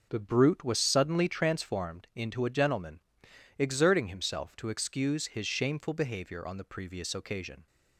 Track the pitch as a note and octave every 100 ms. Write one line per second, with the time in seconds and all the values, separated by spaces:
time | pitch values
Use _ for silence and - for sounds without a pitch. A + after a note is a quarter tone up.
0 | _ A#2 G2+ A#2 C#3 - B2+ A2 - C#3
1 | D3 E3+ F3 - D#3+ D#3+ - G#2 F2 E2+
2 | - - A2+ A2+ A#2+ B2+ C#3+ A#2 D#2+ -
3 | _ _ - - - - C#3 C3 E3 F#3+
4 | G#2 F#2+ - D#2+ - - A2+ A2 - C3+
5 | C#3 D3+ - A#2 G2+ - C3+ D3+ - D#3+
6 | C#3+ G#2 F2 F2 E2+ F#2+ F#2+ - F#2 F2+
7 | E2 G2 - G2+ E2+ C#2 - _ _